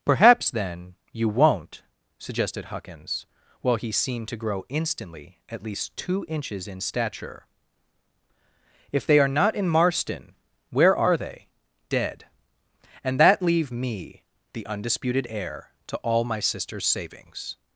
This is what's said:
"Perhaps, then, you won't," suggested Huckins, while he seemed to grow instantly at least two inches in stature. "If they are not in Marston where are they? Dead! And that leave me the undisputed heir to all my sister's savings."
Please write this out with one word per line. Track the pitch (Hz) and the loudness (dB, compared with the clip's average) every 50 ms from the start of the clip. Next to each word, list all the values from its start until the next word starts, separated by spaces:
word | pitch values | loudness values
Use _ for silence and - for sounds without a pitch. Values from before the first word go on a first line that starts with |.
| _ | _
"Perhaps, | - 139 123 180 240 240 - - - | 4 4 8 8 8 8 8 2 -2
then, | - 113 98 90 87 85 87 90 90 _ _ _ | -2 -2 -2 -2 -4 -8 -10 -14 -18 _ _ _
you | - 113 113 110 | -2 0 0 2
won't," | 104 117 147 156 117 87 76 - - - _ _ _ _ _ _ _ | 4 6 4 4 4 2 -4 -14 -18 -20 _ _ _ _ _ _ _
suggested | _ - - 113 120 107 95 - 104 90 | _ -12 -6 -2 -2 -2 -2 -4 -10 -10
Huckins, | - 104 90 - - 85 76 78 - - - - _ _ _ _ _ _ _ | -8 -10 -10 -10 -12 -16 -16 -10 -10 -10 -10 -10 _ _ _ _ _ _ _
while | - 127 120 | 0 0 0
he | 110 - 113 | 0 0 -2
seemed | 104 - - - 123 117 113 - | -2 -2 -2 -2 -4 -4 -4 -6
to | 120 | -8
grow | 110 113 110 101 95 - _ | -4 -4 -2 -2 -4 -4 _
instantly | 127 156 160 160 - - 110 87 82 78 76 82 - _ _ _ | -4 -4 -4 -4 -6 -8 -10 -12 -12 -14 -16 -16 -20 _ _ _
at | 113 110 - | -12 -8 -6
least | 107 101 - - - _ | -8 -6 -6 -8 -8 _
two | - - - 180 196 196 | -10 -6 -4 -4 -4 -4
inches | - 160 156 143 - 107 95 90 | -4 -6 -6 -4 -6 -8 -8 -8
in | 101 95 92 | -8 -10 -8
stature. | - - - 123 117 110 - - - - - - _ _ _ _ _ _ _ _ _ _ _ _ _ _ _ _ _ _ _ _ _ _ _ _ _ _ _ _ _ _ | -8 -4 -2 -2 -4 -4 -6 -8 -12 -12 -12 -16 _ _ _ _ _ _ _ _ _ _ _ _ _ _ _ _ _ _ _ _ _ _ _ _ _ _ _ _ _ _
"If | - 139 - | -2 -2 2
they | - 147 147 | 4 6 6
are | 139 | 6
not | 139 135 143 175 220 - | 4 2 2 2 2 2
in | 208 196 175 | 0 0 2
Marston | 160 160 170 175 170 - - - 92 65 - - _ _ _ _ _ _ _ _ | 4 4 4 4 2 0 -4 -4 -6 -8 -10 -18 _ _ _ _ _ _ _ _
where | - 127 160 185 190 | 2 4 6 6 6
are | - 117 180 175 | 4 4 2 2
they? | 127 98 71 - - - _ _ _ _ _ _ _ _ _ | 0 -2 -8 -10 -14 -20 _ _ _ _ _ _ _ _ _
Dead! | 135 123 110 87 - - - _ _ _ _ _ _ _ _ _ _ _ _ - - - - | -2 0 0 -2 -6 -10 -20 _ _ _ _ _ _ _ _ _ _ _ _ -20 -20 -6 -4
And | 131 131 131 | -2 4 6
that | 156 180 208 - | 6 6 6 4
leave | 185 170 170 170 156 123 | 2 2 2 2 0 -2
me | 120 120 131 127 113 95 80 67 - - _ _ _ _ _ _ - | -4 -4 -2 -2 -4 -4 -6 -10 -14 -20 _ _ _ _ _ _ -12
the | 113 101 | -10 -6
undisputed | - 107 101 104 117 - - - 123 123 131 131 - | -6 -6 -4 -2 -4 -4 -2 -2 0 0 0 -2 -2
heir | 113 104 92 80 73 69 - _ _ _ _ | -6 -4 -4 -4 -6 -10 -12 _ _ _ _
to | - - | -8 -8
all | - - 117 113 117 117 | -4 -2 0 2 2 2
my | 120 113 110 | 0 -2 -2
sister's | - - - 98 - - 110 101 - | -2 -2 -2 -4 -8 -8 -6 -4 0
savings." | - - 104 87 80 - - - - - - - - - _ _ _ _ | 0 0 0 -2 -8 -10 -18 -20 -16 -14 -12 -12 -12 -14 _ _ _ _